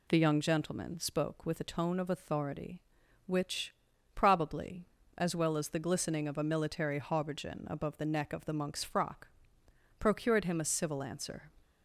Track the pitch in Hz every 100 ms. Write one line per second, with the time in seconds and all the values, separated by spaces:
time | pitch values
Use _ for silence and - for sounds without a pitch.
0 | _ 165 160 151 151 156 - - - 170
1 | - - 147 - - 165 - - 170 185
2 | 180 180 - 151 143 143 - 180 _ _
3 | _ _ - 185 185 - - _ _ _
4 | _ - 208 185 151 151 - 185 - _
5 | _ - 175 170 160 156 147 170 160 180
6 | - 156 151 147 151 160 151 - 151 143
7 | - 160 151 139 - - - 156 156 -
8 | 151 156 147 165 - 151 147 - - 208
9 | 165 - - - - _ - _ _ _
10 | 220 202 247 220 185 165 156 - 165 143
11 | 135 - - - - - _ _